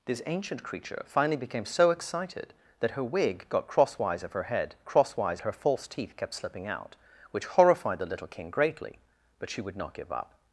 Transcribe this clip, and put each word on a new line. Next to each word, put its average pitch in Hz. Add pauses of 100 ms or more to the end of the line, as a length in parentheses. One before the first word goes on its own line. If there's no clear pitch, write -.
This 120
ancient 170
creature -
finally 147
became 120
so 175
excited - (260)
that 117
her 139
wig 120
got -
crosswise 98
of 87
her 95
head 90 (100)
crosswise 101
her 107
false -
teeth -
kept -
slipping 92
out, 71 (360)
which -
horrified 170
the 92
little 87
king 85
greatly; 156 (400)
but -
she -
would 95
not 90
give -
up. - (180)